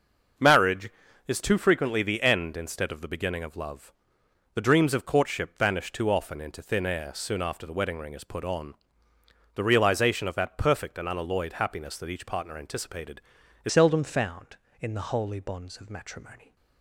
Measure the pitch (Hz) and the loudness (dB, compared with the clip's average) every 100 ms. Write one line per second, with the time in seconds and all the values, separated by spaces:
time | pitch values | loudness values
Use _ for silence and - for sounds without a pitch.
0 | _ _ _ _ 143 139 92 95 110 _ | _ _ _ _ 8 8 6 0 -8 _
1 | _ _ - 123 - 202 - 170 135 113 | _ _ -6 -4 2 4 4 4 2 0
2 | 104 110 127 101 82 85 82 - 92 78 | 0 2 4 2 0 -6 -10 -6 -6 -6
3 | 80 82 92 87 80 87 76 71 - _ | -8 -4 -4 -4 -8 -8 -10 -10 -18 _
4 | _ _ _ _ _ - 110 156 156 131 | _ _ _ _ _ -2 4 6 4 0
5 | - 147 139 - 85 _ 107 92 - - | 2 2 2 -4 -8 _ 0 0 -6 -2
6 | 110 98 - 76 76 - - 104 92 85 | 0 0 -2 -10 -10 -12 -4 -2 0 -4
7 | 76 - - 101 87 80 80 85 95 82 | -6 -10 -6 -2 -2 -6 -8 -4 -4 -4
8 | 76 73 - 87 87 87 73 71 _ _ | -10 -12 -10 -8 -4 -6 -8 -16 _ _
9 | _ _ _ _ _ - 101 117 101 95 | _ _ _ _ _ -2 4 6 6 6
10 | 117 107 98 87 92 - 147 143 80 - | 2 2 -4 -2 -4 0 2 2 -2 -8
11 | 85 90 85 92 82 - 107 87 73 - | -6 -4 -2 -2 -2 -4 -4 -4 -10 -10
12 | 82 87 - 92 82 78 73 123 - 87 | -8 -8 -6 -6 -6 -12 -8 -10 -8 -10
13 | 76 71 _ _ _ _ - 160 160 156 | -12 -16 _ _ _ _ 2 6 6 4
14 | 143 135 101 85 - - _ _ 120 107 | 0 -2 -2 -6 -18 -20 _ _ -6 -6
15 | - 120 104 104 95 92 90 - 101 104 | -2 -2 -2 -6 -8 -10 -10 -16 -14 -14
16 | - - - - _ _ _ _ | -12 -16 -16 -20 _ _ _ _